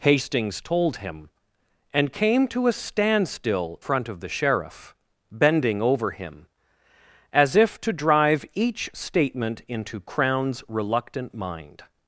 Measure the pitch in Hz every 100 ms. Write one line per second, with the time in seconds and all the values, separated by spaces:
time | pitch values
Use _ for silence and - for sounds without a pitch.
0 | 143 143 - 127 107 92 - 175 170 -
1 | 95 80 76 _ _ _ _ _ _ 143
2 | 143 - 214 247 269 254 247 - - -
3 | 208 220 185 - 120 95 82 82 - 135
4 | 117 92 90 - 143 117 76 - - _
5 | _ _ _ 110 147 160 123 104 117 131
6 | 107 - 87 76 80 _ _ _ _ _
7 | _ _ _ 143 143 170 226 - - 175
8 | 151 151 151 151 - - 240 - - -
9 | - 180 139 127 113 113 - 117 107 107
10 | - - 131 131 135 123 - 110 104 117
11 | - 135 127 117 92 82 73 82 - _